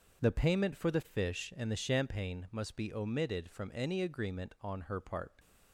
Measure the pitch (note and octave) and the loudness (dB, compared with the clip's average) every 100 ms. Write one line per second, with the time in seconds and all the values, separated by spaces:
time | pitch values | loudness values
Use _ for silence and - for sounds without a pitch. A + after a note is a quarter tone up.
0 | - - A#2 - D#3+ F#3 G3 - E3 D#3 | -20 2 4 6 4 4 2 2 2 2
1 | - - F2 F2+ - - A2+ G#2+ - C3 | 0 0 0 0 -8 -4 0 0 2 2
2 | C3+ G#2+ F#2 F2+ F#2 A2 G#2 - G#2+ A2 | 2 -2 -2 -4 -6 -4 -4 -4 -4 -2
3 | G#2+ B2+ D#3+ F#2 E2+ - G2 A2 C#3 F#3 | 0 0 0 -2 -4 -8 -6 -4 -2 0
4 | F3+ C#3 G2+ F#2 F#2 - G2+ F#2+ E2+ F#2+ | -2 -2 -2 -2 -6 -8 -6 -6 -4 -4
5 | - F2+ F2 - - - - | -2 -6 -6 -14 -20 -20 -20